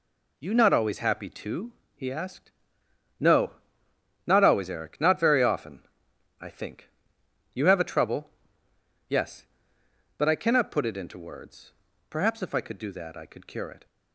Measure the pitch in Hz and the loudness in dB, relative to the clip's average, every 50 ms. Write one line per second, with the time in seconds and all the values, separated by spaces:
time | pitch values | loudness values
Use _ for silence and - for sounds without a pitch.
0 | _ _ _ _ _ _ _ _ 135 180 226 240 233 196 151 120 110 107 98 - | _ _ _ _ _ _ _ _ -6 0 4 6 6 6 6 4 2 2 -2 0
1 | 117 113 104 - 104 92 - - - 107 117 160 220 240 _ _ _ _ _ _ | 0 0 0 0 -4 -12 -12 -10 -6 -6 -4 -4 -6 -8 _ _ _ _ _ _
2 | 135 127 131 147 180 190 - - _ _ _ _ _ _ _ _ _ _ _ _ | -8 -8 -6 -6 -8 -10 -12 -18 _ _ _ _ _ _ _ _ _ _ _ _
3 | _ _ _ _ 135 170 160 127 104 - - _ _ _ _ _ _ _ _ _ | _ _ _ _ 4 4 6 4 4 0 -6 _ _ _ _ _ _ _ _ _
4 | _ _ _ _ _ - 180 202 202 165 127 101 92 87 90 80 80 78 - _ | _ _ _ _ _ 2 4 6 6 6 4 4 0 -4 -6 -8 -8 -12 -6 _
5 | 151 175 180 - 165 156 147 135 127 113 98 85 - 78 71 64 _ _ _ _ | 0 0 2 2 2 2 4 4 4 2 2 -2 -6 -16 -18 -18 _ _ _ _
6 | _ _ _ _ _ _ _ _ 87 87 - - - 82 71 - - _ _ _ | _ _ _ _ _ _ _ _ -16 -16 -10 -10 -12 -12 -12 -18 -20 _ _ _
7 | _ _ _ _ _ _ _ _ _ _ _ 120 139 175 196 180 175 - - 160 | _ _ _ _ _ _ _ _ _ _ _ 0 2 2 2 2 0 -2 0 0
8 | 123 104 117 147 151 _ _ _ _ _ _ _ _ _ _ _ _ _ _ _ | 0 0 -2 -6 -6 _ _ _ _ _ _ _ _ _ _ _ _ _ _ _
9 | _ _ 135 131 87 - - - _ _ _ _ _ _ _ _ _ _ _ _ | _ _ -4 -4 -4 -4 -12 -20 _ _ _ _ _ _ _ _ _ _ _ _
10 | _ _ _ _ 147 151 160 147 - 226 247 262 247 247 - 151 123 117 95 98 | _ _ _ _ 0 0 0 0 0 0 2 2 0 0 -2 -2 -2 -2 -4 -4
11 | 87 82 - 95 85 85 73 67 67 - - - - - _ _ _ _ _ _ | -8 -8 -12 -12 -12 -12 -12 -12 -14 -16 -20 -20 -20 -20 _ _ _ _ _ _
12 | _ _ - 156 175 214 226 - 196 - - 131 - - 104 95 110 104 87 90 | _ _ -6 -2 -2 -2 -2 -4 -10 -4 -4 -4 -4 -6 -10 -8 -8 -8 -8 -8
13 | 82 80 - 82 80 - - 95 - - - 117 98 80 76 78 - _ _ _ | -10 -10 -12 -14 -16 -14 -16 -20 -18 -12 -8 -8 -8 -8 -10 -18 -20 _ _ _
14 | _ _ | _ _